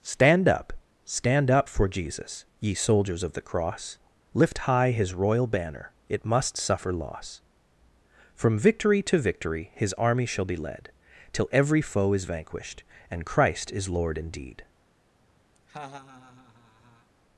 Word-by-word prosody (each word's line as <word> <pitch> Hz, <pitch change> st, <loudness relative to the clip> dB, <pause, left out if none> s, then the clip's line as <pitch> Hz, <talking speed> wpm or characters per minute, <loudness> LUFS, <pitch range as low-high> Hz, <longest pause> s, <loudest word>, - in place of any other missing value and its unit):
"Stand 165 Hz, +7 st, +6 dB
up, -, -, +2 dB, 0.3 s
stand 130 Hz, +2 st, +2 dB
up 140 Hz, +1 st, +4 dB
for 105 Hz, -2 st, 0 dB
Jesus! 95 Hz, -6 st, -8 dB, 0.2 s
Ye 105 Hz, -2 st, -1 dB
soldiers 100 Hz, -4 st, +1 dB
of 90 Hz, -4 st, -5 dB
the -, -, -7 dB
cross; -, -, -6 dB, 0.4 s
Lift 165 Hz, +1 st, +3 dB
high 125 Hz, -1 st, +3 dB
His 105 Hz, -6 st, -1 dB
royal 105 Hz, +7 st, +1 dB
banner, 85 Hz, -, -6 dB
It -, -, -4 dB
must -, -, 0 dB
suffer 90 Hz, -, -1 dB
loss. 80 Hz, -6 st, -10 dB, 0.9 s
"From 115 Hz, -2 st, +1 dB
victory 210 Hz, -, +4 dB
to 190 Hz, -2 st, +2 dB
victory 80 Hz, -, -4 dB
His 105 Hz, -4 st, -2 dB
army 120 Hz, +2 st, +1 dB
shall 100 Hz, -5 st, -3 dB
be 90 Hz, -, -4 dB
led, 75 Hz, -3 st, -11 dB, 0.4 s
Till -, -, -1 dB
every 145 Hz, +4 st, +4 dB
foe 100 Hz, -8 st, 0 dB
is 100 Hz, -1 st, 0 dB
vanquished, 85 Hz, -4 st, -10 dB, 0.3 s
And 85 Hz, -2 st, -8 dB
Christ -, -, +1 dB
is 95 Hz, -1 st, -5 dB
Lord 85 Hz, -2 st, -3 dB
indeed. 75 Hz, -5 st, -12 dB
100 Hz, 135 wpm, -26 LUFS, 85-125 Hz, 0.9 s, Stand